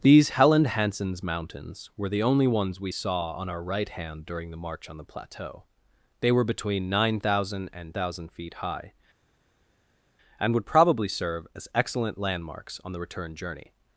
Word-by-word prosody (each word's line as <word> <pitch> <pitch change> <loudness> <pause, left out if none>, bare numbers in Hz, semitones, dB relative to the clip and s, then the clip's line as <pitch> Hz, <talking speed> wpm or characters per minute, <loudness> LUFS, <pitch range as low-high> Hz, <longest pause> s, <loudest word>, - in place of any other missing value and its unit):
These 145 +1 +10
Helland 155 +4 +7
Hansen's 100 -6 -1
Mountains 85 -3 -7
were 100 -1 -4
the 105 +2 0
only 135 +2 +5
ones 100 -6 0
we 95 -1 -4
saw 90 -3 -3
on 95 0 -7
our 85 -1 -6
right 95 +4 -3
hand 80 -2 -10
during 85 0 -8
the 80 - -12
march 85 -1 -9
on 75 - -13
the 75 - -13
plateau; - - -12 0.6
they 120 - +4
were 125 0 +5
between 100 -4 -2
nine 110 +2 +3
thousand 100 -2 -1
and 85 0 -12
thousand 90 -3 -5
feet 85 +1 -12
high, - - -6 1.5
and 115 +3 +2
would 115 -3 +1
probably 155 -10 +6
serve 85 -3 -3
as - - -11
excellent 115 -5 0
landmarks 90 -6 -5
on 95 - -10
the 90 - -7
return 85 -1 -8
journey. - - -10
95 Hz, 170 wpm, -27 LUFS, 85-110 Hz, 1.5 s, These